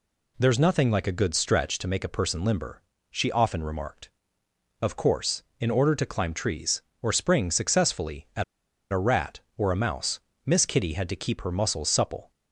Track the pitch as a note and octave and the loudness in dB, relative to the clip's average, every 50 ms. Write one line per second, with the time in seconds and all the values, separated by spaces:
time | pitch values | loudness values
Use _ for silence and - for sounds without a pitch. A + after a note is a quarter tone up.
0 | _ _ _ _ _ _ _ - A#2+ C3 A#2+ A2 D3+ F3+ F3+ - C#3 A#2+ G#2+ G2 | _ _ _ _ _ _ _ 2 4 4 4 6 4 4 4 4 2 4 2 2
1 | - G2+ F#2 F#2 G#2 F2+ - - - - A2+ E2+ C2+ - - - - F#2 F#2 G2 | 0 -2 0 2 0 0 2 -2 0 2 2 2 2 0 -6 -6 -4 -4 -2 -2
2 | - - - - F#2+ - - D#2 F2+ A2+ A2 F2 - - - _ _ _ _ _ | -4 -4 -2 -2 -2 -2 -2 -2 0 0 0 -2 -4 -10 -14 _ _ _ _ _
3 | _ _ - - - B2+ - A#2+ A#2 - - E2+ D#2 D#2 D#2 D#2 D2 C#2+ - _ | _ _ -6 -2 -2 0 2 2 2 2 2 -4 -4 -4 -6 -6 -8 -8 -10 _
4 | - _ _ _ _ _ _ _ _ _ _ _ _ _ _ _ - G#2+ - - | -20 _ _ _ _ _ _ _ _ _ _ _ _ _ _ _ -4 -4 -4 2
5 | - C#3+ E2+ C#2 - - - - _ _ _ _ A#2 A#2 - A#2+ C#3+ D3+ D3+ - | 2 2 2 2 0 -4 -6 -6 _ _ _ _ -2 0 2 2 4 2 2 0
6 | B2 - - - F#2 E2+ D#2+ - - A#2 E2 D2+ D#2+ - - - _ _ _ _ | -2 -4 -2 -2 -2 -2 -2 -2 -4 -4 -4 -2 -4 -4 -4 -4 _ _ _ _
7 | - A2+ - - - - F3+ D3 F#2+ E2+ - - G#2 - - F3+ F3 - - - | -2 0 0 0 2 2 2 2 2 0 -2 -2 0 2 2 2 2 2 -2 -4
8 | E2 D#2 D2 C#2+ - _ _ G#2+ G2+ _ _ _ _ _ _ _ _ _ G2 F#2+ | -6 -6 -6 -10 -14 _ _ -6 -6 _ _ _ _ _ _ _ _ _ -2 0
9 | F#2+ A#2 B2+ F#2+ C#2 - - - _ _ _ - G#2+ F#2+ F2+ F#2 A#2 G#2+ C#2+ C2 | 2 2 2 2 0 -4 -10 -18 _ _ _ -2 0 0 2 0 0 -2 -4 -4
10 | - - - - _ _ _ _ _ C3 D#3+ F#3+ - - - C#3 G2 E2 D2 G2 | -6 -6 -6 -8 _ _ _ _ _ 0 2 2 0 0 0 0 0 0 -2 -4
11 | F#2+ F2 G2 - - - A2 - - F#2+ F2 F#2+ G#2+ - - D#2+ D2+ - - - | -4 -4 -4 -6 -4 -4 -4 -4 -4 -4 -2 0 -2 -2 -2 -4 -2 0 0 0
12 | A#2 - - - - _ _ _ _ _ | 0 -2 -4 -12 -12 _ _ _ _ _